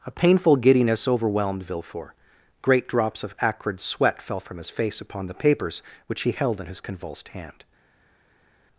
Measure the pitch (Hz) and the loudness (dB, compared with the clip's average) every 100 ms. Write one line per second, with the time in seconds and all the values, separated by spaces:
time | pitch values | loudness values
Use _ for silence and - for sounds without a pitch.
0 | - - 175 185 170 135 123 131 120 113 | -14 0 4 4 4 6 6 6 4 2
1 | - 123 110 104 98 95 90 85 - 85 | 0 0 0 0 -2 -4 -6 -8 -8 -12
2 | 76 _ _ _ _ _ - 127 - 120 | -14 _ _ _ _ _ 2 2 2 0
3 | 110 - 101 - 117 - 107 95 - - | 0 -4 -10 -2 -2 0 -6 -4 -4 2
4 | 127 - - 98 - 87 82 - 113 - | 2 2 -8 -8 -8 -12 -8 -4 -4 -4
5 | 98 101 95 92 151 147 87 - - - | -10 -10 -10 0 2 2 -2 -8 -14 -20
6 | _ - 120 - 135 98 85 92 - 92 | _ -4 -2 -2 -2 -2 -8 -10 -10 -10
7 | 87 73 - 95 80 - - _ _ _ | -10 -12 -14 -14 -16 -18 -20 _ _ _
8 | _ _ _ _ _ _ _ | _ _ _ _ _ _ _